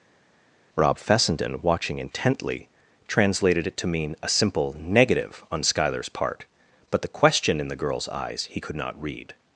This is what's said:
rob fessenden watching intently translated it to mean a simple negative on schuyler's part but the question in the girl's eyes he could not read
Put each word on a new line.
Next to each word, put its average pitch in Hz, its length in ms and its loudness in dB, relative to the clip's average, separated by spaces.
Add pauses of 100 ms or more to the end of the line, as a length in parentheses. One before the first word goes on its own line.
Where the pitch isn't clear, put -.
(720)
rob 71 240 4
fessenden 73 640 0
watching 85 360 0
intently 65 720 -4 (380)
translated 92 600 2
it 95 120 -6
to 98 100 -4
mean 80 340 -2
a - 60 -8
simple 76 520 0
negative 87 720 2
on 78 120 -4
schuyler's 67 440 0
part - 380 -6 (440)
but - 120 0
the - 60 -6
question - 520 2
in 71 80 -4
the 69 80 -6
girl's 67 320 -4
eyes 62 420 -8
he - 120 -8
could - 140 -8
not 65 240 -6
read 73 340 -8 (220)